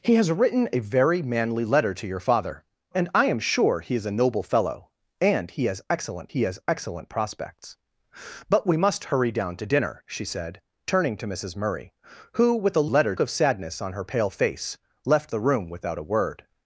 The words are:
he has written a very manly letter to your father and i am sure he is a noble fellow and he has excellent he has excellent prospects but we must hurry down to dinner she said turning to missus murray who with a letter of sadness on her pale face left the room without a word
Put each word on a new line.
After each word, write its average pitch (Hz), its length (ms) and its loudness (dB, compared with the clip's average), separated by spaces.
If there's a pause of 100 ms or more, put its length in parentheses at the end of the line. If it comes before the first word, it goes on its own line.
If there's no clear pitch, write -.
he 233 120 6
has 208 160 4
written 240 420 2
a 123 60 2
very 135 420 2
manly 117 420 0
letter 113 300 2
to 101 140 -8
your 92 120 -4
father 92 440 0 (320)
and 180 180 0
i 247 140 4
am 156 100 0
sure 113 440 0
he 127 120 -4
is 107 140 -2
a 101 100 -2
noble 117 240 2
fellow 90 480 -2 (300)
and 147 320 2
he 131 140 -2
has 95 260 -2
excellent 92 400 -6
he 127 140 -2
has 92 260 -2
excellent 98 420 -6
prospects - 680 -8 (720)
but 202 180 2
we 165 120 4
must 185 340 0
hurry 123 220 2
down 92 240 -4
to 107 80 -6
dinner 104 420 0
she - 160 -10
said 87 380 -8 (240)
turning 156 320 0
to 113 100 -8
missus 92 300 -8
murray 98 340 -4 (440)
who 240 200 4
with 196 220 0
a 151 140 2
letter 123 340 2
of 139 120 0
sadness 101 500 0
on 95 120 -6
her 95 120 -8
pale 110 240 0
face - 480 -2 (260)
left 143 280 2
the 113 100 -2
room 107 300 0
without 85 280 -6
a 80 60 -8
word 85 420 -2 (200)